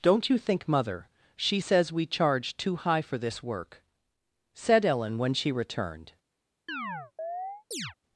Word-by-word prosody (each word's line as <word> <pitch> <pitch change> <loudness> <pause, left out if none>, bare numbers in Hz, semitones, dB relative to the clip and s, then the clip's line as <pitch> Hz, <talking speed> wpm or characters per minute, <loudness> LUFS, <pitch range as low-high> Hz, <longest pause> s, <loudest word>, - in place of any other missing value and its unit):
"Don't 205 +8 +6
you 255 - +5
think, 205 -4 -1
mother, 120 - 0 0.3
she 200 - +2
says 180 -3 +4
we 165 0 0
charge 140 -5 +1
too 190 -3 -2
high 165 -1 +2
for 140 -3 -5
this 115 -3 -5
work!" 115 -8 -8 0.7
said 225 -2 +5
Ellen, 115 - +1
when 125 +2 +1
she 145 +3 +1
returned. 100 - -5
145 Hz, 130 wpm, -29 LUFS, 115-180 Hz, 0.7 s, Don't